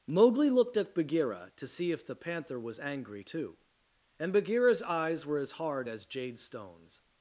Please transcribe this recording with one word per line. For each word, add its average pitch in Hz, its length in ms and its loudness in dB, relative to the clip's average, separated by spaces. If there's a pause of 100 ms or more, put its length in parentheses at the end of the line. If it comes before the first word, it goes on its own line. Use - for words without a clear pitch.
Mowgli 233 420 8
looked 247 280 4
at 196 180 -2
Bagheera 139 600 0
to 135 120 -10
see 175 240 -2
if 156 140 -6
the 123 100 -8
Panther 165 440 -8
was 113 200 -8
angry 123 440 -8
too, 107 360 -8 (600)
and 175 160 -4
Bagheera's 220 480 4
eyes 160 460 -2
were 147 120 0
as 135 140 -4
hard 139 360 -6
as 113 180 -10
jade 127 340 -8
stones. 85 640 -12 (200)